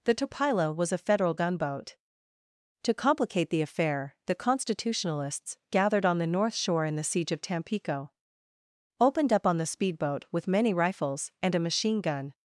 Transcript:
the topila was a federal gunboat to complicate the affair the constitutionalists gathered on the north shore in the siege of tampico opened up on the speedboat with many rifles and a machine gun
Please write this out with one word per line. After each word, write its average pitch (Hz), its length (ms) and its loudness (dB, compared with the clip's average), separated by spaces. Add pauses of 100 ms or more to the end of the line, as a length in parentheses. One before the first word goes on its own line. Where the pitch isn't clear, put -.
the 233 100 4
topila 233 600 0
was 170 160 0
a 180 60 -2
federal 190 380 2
gunboat 160 640 -4 (880)
to 233 100 2
complicate 240 560 0
the 160 120 2
affair 147 540 -2 (120)
the 180 80 0
constitutionalists 190 1200 -4 (140)
gathered 202 340 2
on 175 120 4
the 170 80 0
north 190 280 0
shore 160 320 0
in 151 100 -2
the 151 80 -4
siege 170 280 -2
of 156 100 -4
tampico 165 680 -4 (880)
opened 277 340 4
up 202 120 2
on 175 120 4
the 160 80 0
speedboat 160 680 -2
with 175 160 -2
many 208 260 2
rifles 170 580 -2 (100)
and 185 120 0
a 175 60 2
machine 208 400 0
gun 143 340 -4 (200)